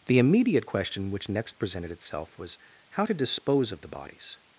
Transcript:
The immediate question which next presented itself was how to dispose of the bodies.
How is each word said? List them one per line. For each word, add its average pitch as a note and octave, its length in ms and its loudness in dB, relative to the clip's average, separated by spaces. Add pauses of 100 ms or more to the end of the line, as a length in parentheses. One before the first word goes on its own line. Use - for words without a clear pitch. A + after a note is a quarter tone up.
The B2+ 140 6
immediate E3+ 480 4
question G2 460 -4
which G2 180 -6
next G#2 260 -4
presented F2 380 -6
itself - 460 -10
was F2+ 200 -12 (340)
how G3+ 140 0
to G#3+ 100 0
dispose C#3 580 2
of F#2 100 -12
the - 60 -18
bodies. - 520 -14 (200)